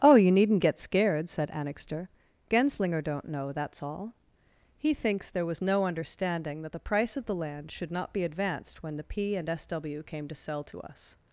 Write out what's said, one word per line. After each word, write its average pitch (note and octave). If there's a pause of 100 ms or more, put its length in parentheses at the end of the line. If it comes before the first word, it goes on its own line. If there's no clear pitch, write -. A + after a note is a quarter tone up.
"Oh, C#4+
you F#3+
needn't G3+
get D#3+
scared," F3
said D3
Annixter. D#3 (400)
"Genslinger G3+
don't D3
know, C#3
that's D3
all. F3 (640)
He D4+
thinks G3+
there F3
was E3
no G3
understanding D#3+
that D#3
the E3
price G#3+
of B3+
the G3+
land D3
should E3
not F3
be F#3+
advanced E3+
when D#3
the D3
P. G3+
and E3
S E3
W D3+
came D3+
to D3+
sell D3
to -
us." - (160)